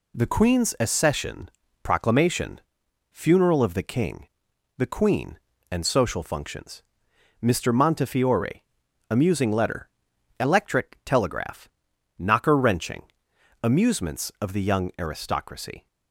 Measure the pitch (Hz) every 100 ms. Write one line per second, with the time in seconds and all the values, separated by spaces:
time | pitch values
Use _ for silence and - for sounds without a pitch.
0 | _ 123 117 - 226 254 233 - 113 -
1 | 156 135 - - - _ _ _ - 85
2 | 117 123 170 - 60 - _ _ _ _
3 | _ - 156 185 180 156 113 90 - 131
4 | 85 50 - _ _ _ _ - 127 -
5 | 208 113 52 - _ _ _ 90 82 139
6 | 120 90 - 76 - - - - _ _
7 | _ _ _ _ 117 120 127 120 151 156
8 | 131 131 127 107 - - _ _ _ _
9 | _ 113 170 175 120 107 107 - - _
10 | _ _ _ _ 131 190 - 135 - -
11 | - 131 90 57 50 - - _ _ _
12 | _ - 92 113 156 147 127 87 - 50
13 | _ _ _ _ _ _ 117 143 240 208
14 | 82 71 - _ 104 104 98 95 90 -
15 | 82 71 - 73 - - - - _ _
16 | _